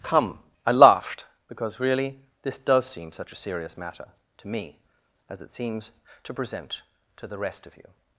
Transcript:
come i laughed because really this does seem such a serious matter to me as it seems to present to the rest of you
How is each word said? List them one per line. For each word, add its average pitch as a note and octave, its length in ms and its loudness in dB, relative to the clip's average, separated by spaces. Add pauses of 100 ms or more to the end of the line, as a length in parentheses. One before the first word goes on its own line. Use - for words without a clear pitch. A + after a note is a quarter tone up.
come B2+ 360 2 (260)
i A#2 60 4
laughed A#2+ 540 8 (220)
because A2+ 320 -8
really C3 380 -2 (240)
this C3+ 160 -6
does C3 280 2
seem E2 260 -12
such - 200 -12
a - 40 -18
serious E2+ 420 -8
matter F2 280 -12 (320)
to - 100 -16
me G2+ 300 -8 (520)
as F#2+ 120 -12
it - 80 -16
seems A2 420 -8 (320)
to C3 100 -12
present A2 480 -8 (360)
to G#2 100 -12
the G2+ 100 -10
rest G2 280 -6
of E2 100 -20
you - 80 -20 (340)